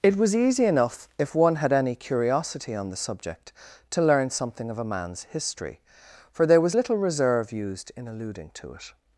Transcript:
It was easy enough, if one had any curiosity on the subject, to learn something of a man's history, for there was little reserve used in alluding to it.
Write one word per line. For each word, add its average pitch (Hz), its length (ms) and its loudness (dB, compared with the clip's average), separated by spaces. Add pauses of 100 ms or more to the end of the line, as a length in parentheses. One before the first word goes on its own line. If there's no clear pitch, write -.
It 196 140 6
was 208 180 2
easy 247 300 4
enough, 135 420 2 (120)
if 147 160 -2
one 165 220 4
had 147 140 0
any 131 220 2
curiosity 131 800 -2
on 98 160 -6
the 92 60 -10
subject, - 580 -10 (380)
to 175 100 0
learn 139 300 4
something 117 400 -6
of 110 80 -8
a 120 40 -6
man's 90 420 -6
history, - 540 -10 (520)
for 165 160 2
there 165 140 8
was 175 140 0
little 240 240 0
reserve 139 540 0
used 101 460 -8
in 123 100 -12
alluding 107 440 -12
to - 240 -16
it. - 180 -18 (240)